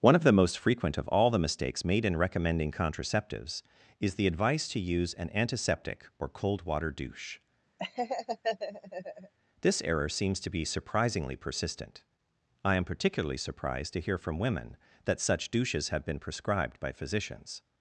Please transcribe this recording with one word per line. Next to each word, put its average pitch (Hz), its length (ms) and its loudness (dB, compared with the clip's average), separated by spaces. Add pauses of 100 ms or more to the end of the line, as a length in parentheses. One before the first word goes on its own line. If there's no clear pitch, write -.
One 139 140 10
of 170 80 4
the 147 80 8
most 95 260 8
frequent 107 400 0
of 76 120 -4
all 104 200 6
the 113 80 2
mistakes 73 480 0
made 104 220 2
in 87 100 2
recommending 82 560 2
contraceptives 80 880 -4 (380)
is 98 140 0
the 98 140 2
advice 110 420 2
to 110 100 -2
use 87 320 2
an - 220 -6
antiseptic - 720 -2 (120)
or 69 120 -6
cold 98 320 -2
water 80 280 0
douche. - 480 -10 (2250)
This 190 180 2
error 76 300 0
seems 98 300 0
to - 100 -6
be 82 160 -2
surprisingly 95 680 -2
persistent. - 720 -8 (580)
I 98 140 4
am 92 80 2
particularly 87 540 -2
surprised - 560 -6
to 87 80 -2
hear 95 160 0
from 78 200 -4
women 87 380 -2 (300)
that 92 120 0
such - 320 0
douches 117 380 0
have 73 160 -2
been 73 160 -4
prescribed - 580 -2
by 67 140 -6
physicians. - 680 -6 (180)